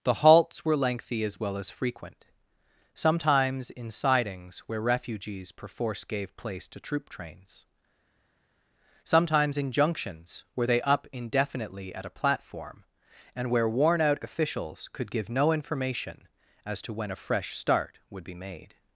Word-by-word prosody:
The 125 -2 +3
halts 160 +2 +8
were 155 -1 +3
lengthy 125 -4 -1
as 105 -2 -4
well 100 -2 -3
as 100 -1 +1
frequent; 125 -2 -7 0.7
sometimes 140 -5 +3
in 115 -2 -10
sidings 105 -8 +1
where 110 -1 -4
refugees 110 -6 -2
perforce 110 +1 -5
gave 100 -3 -6
place 95 -5 -6
to - - -13
troop 145 -1 -5
trains, 95 +2 -14 1.4
sometimes 155 -3 +4
in 135 -3 -2
junctions 100 - -1
where 120 -1 0
they 120 -1 +4
up 140 +1 +2
indefinitely 120 -7 -3
at - - -9
a - - -14
platform - - -2 0.5
and 125 -1 -4
where 115 -2 +3
worn 155 +8 +3
out 150 -2 +3
officials 150 - -4
could - - -7
give 110 -1 -3
no 140 +6 +3
information 140 -5 -3 0.4
as - - -4
to - - -6
when - - -5
a - - -5
fresh - - -2
start - - +1
would 95 -3 -11
be 90 - -12
made. 90 -2 -12
120 Hz, 150 wpm, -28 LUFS, 100-145 Hz, 1.4 s, halts